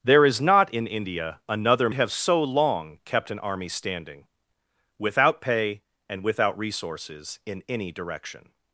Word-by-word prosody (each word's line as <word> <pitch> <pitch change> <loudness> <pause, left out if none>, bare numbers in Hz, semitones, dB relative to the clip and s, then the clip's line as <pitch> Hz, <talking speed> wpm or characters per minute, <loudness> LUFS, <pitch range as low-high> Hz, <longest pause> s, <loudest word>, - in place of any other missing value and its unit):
There 145 +4 +8
is 135 -4 +3
not 195 +3 +6
in 115 -1 -3
India 90 -7 -6
another 115 +3 +3
have 135 - +1
so 175 -3 +2
long 135 - 0
kept - - -2
an - - -7
army 95 -3 -6
standing 80 -5 -7 0.7
without - - +3
pay 110 -4 -1 0.3
and 100 -1 -9
without 100 -2 +1
resources 80 -7 -8
in 100 -3 -10
any 105 -8 -5
direction." - - -11
105 Hz, 145 wpm, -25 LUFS, 95-130 Hz, 0.7 s, There